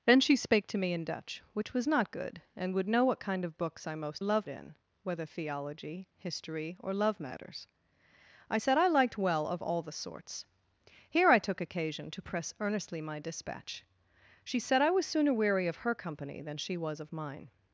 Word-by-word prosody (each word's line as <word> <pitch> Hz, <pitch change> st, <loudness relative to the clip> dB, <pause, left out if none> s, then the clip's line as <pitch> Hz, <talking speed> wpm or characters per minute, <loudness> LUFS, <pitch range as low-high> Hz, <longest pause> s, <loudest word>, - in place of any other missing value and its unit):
Then 245 Hz, +2 st, +11 dB
she 285 Hz, +2 st, +7 dB
spake 225 Hz, -5 st, +3 dB
to 210 Hz, -, -2 dB
me 180 Hz, -2 st, +1 dB
in 170 Hz, -1 st, -3 dB
Dutch, 160 Hz, 0 st, -7 dB
which 210 Hz, 0 st, -4 dB
was 250 Hz, -1 st, 0 dB
not 295 Hz, -, +3 dB
good; -, -, -8 dB
and 185 Hz, +1 st, -3 dB
would 190 Hz, +1 st, 0 dB
know 235 Hz, +3 st, +5 dB
what 255 Hz, -3 st, +3 dB
kind 190 Hz, -3 st, -2 dB
of 165 Hz, -2 st, -9 dB
books 165 Hz, -1 st, -5 dB
I 160 Hz, -, -4 dB
most 155 Hz, +3 st, -6 dB
love 210 Hz, +1 st, +1 dB
in, -, -, -11 dB, 0.3 s
whether 175 Hz, -3 st, -4 dB
theology, 155 Hz, +3 st, -7 dB
history, 160 Hz, -1 st, -6 dB
or 190 Hz, -, -4 dB
love 210 Hz, 0 st, +1 dB
matters? 130 Hz, -5 st, -10 dB, 0.8 s
I 220 Hz, -, +2 dB
said 265 Hz, +6 st, +4 dB
I 355 Hz, -, +7 dB
liked 265 Hz, -, +4 dB
well 165 Hz, -6 st, +2 dB
of 175 Hz, -, -3 dB
all 170 Hz, 0 st, -1 dB
the 155 Hz, -, -11 dB
sorts. -, -, -8 dB, 0.6 s
Here 345 Hz, +2 st, +6 dB
I 250 Hz, -, +11 dB
took 195 Hz, -3 st, -3 dB
occasion 160 Hz, -3 st, -4 dB
to 190 Hz, -, -8 dB
press 175 Hz, -3 st, -5 dB
earnestly 205 Hz, -5 st, -2 dB
my 155 Hz, -1 st, -6 dB
dispatch: 165 Hz, +2 st, -8 dB, 0.6 s
she 250 Hz, -, -1 dB
said 260 Hz, +3 st, +4 dB
I 295 Hz, -, +7 dB
was 370 Hz, 0 st, +3 dB
sooner 295 Hz, -4 st, +3 dB
weary 200 Hz, -5 st, +3 dB
of 165 Hz, -, -2 dB
her 235 Hz, -, 0 dB
company 150 Hz, -10 st, -9 dB
than 150 Hz, 0 st, -8 dB
she 180 Hz, +5 st, -3 dB
was 155 Hz, -2 st, -4 dB
of 155 Hz, +1 st, -12 dB
mine. 150 Hz, -2 st, -8 dB
185 Hz, 205 wpm, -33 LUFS, 160-220 Hz, 0.8 s, Then